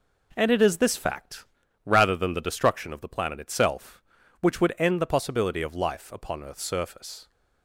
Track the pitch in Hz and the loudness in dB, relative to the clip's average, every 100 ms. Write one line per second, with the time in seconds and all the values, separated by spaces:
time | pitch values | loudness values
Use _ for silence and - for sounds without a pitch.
0 | _ _ _ - 220 233 214 170 247 - | _ _ _ -2 2 6 4 4 0 0
1 | - 69 _ - - _ _ _ - 107 | -6 -6 _ -20 -20 _ _ _ 4 6
2 | 101 90 92 85 85 - 123 - 85 73 | 6 4 0 -2 -4 2 0 0 -12 -12
3 | - - 80 73 73 - 98 67 - - | -10 -6 -6 -6 -10 0 0 0 -14 -20
4 | _ _ _ _ 175 - 175 - 170 180 | _ _ _ _ 0 2 -2 2 0 0
5 | 160 143 - 123 98 82 78 87 87 67 | 0 -2 0 0 0 0 -4 -2 -4 -4
6 | - 107 - 78 71 - - 90 85 - | -14 -16 -10 -10 -10 -12 -6 -4 -4 -10
7 | - - - _ _ _ | -18 -18 -20 _ _ _